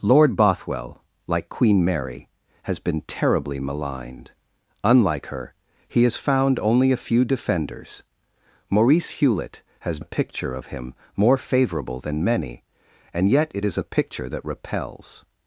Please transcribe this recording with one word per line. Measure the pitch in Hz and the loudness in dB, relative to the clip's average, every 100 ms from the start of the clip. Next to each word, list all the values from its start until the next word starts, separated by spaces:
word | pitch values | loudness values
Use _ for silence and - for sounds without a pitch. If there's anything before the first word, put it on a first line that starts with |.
Lord | 101 139 151 | 4 4 4
Bothwell, | 98 104 90 - 64 60 - _ _ - | 4 2 2 -4 -8 -8 -16 _ _ -4
like | 85 - | -4 -4
Queen | - 117 98 | 0 2 4
Mary, | 87 82 65 65 - _ _ _ | 2 0 -4 -10 -18 _ _ _
has | - 92 | -8 -4
been | - 78 | -2 -4
terribly | - - 143 92 69 69 | -6 -2 0 0 -2 -6
maligned. | 67 71 71 65 60 62 60 _ _ _ _ _ | -4 -4 -6 -8 -12 -14 -20 _ _ _ _ _
Unlike | 107 127 95 73 - | 4 4 4 0 -6
her, | 67 62 _ _ _ _ | -10 -10 _ _ _ _
he | 123 | 2
has | 120 - | 2 0
found | - 135 135 127 | -2 0 2 2
only | 107 123 131 | 2 2 2
a | 127 | 0
few | - 117 | 0 0
defenders. | 120 131 - 90 71 62 - - _ _ _ _ _ _ _ | 2 0 0 -2 -2 -8 -16 -20 _ _ _ _ _ _ _
Maurice | 101 117 170 - | 2 4 4 0
Hewlett | - 139 95 60 - _ _ | 0 2 2 -4 -14 _ _
has | 92 78 | -6 -6
a | |
picture | - - 139 - 73 | -6 -4 -4 -6 -6
of | 65 - | -6 -8
him | 65 64 - _ | -10 -10 -14 _
more | - 107 131 | 0 2 2
favorable | - 131 120 80 65 64 | 2 0 0 -2 -6 -8
than | 71 76 | -4 -2
many, | 90 113 67 57 _ _ _ _ _ | 0 -2 -4 -12 _ _ _ _ _
and | 85 98 | -2 2
yet | 135 156 | 2 0
it | 101 | -2
is | 101 95 | -2 -2
a | |
picture | - - - - 64 | -2 -2 -2 -6 -8
that | 67 | -8
repels. | 73 73 - 98 64 - - - _ _ | -6 -10 -6 -6 -6 -12 -20 -20 _ _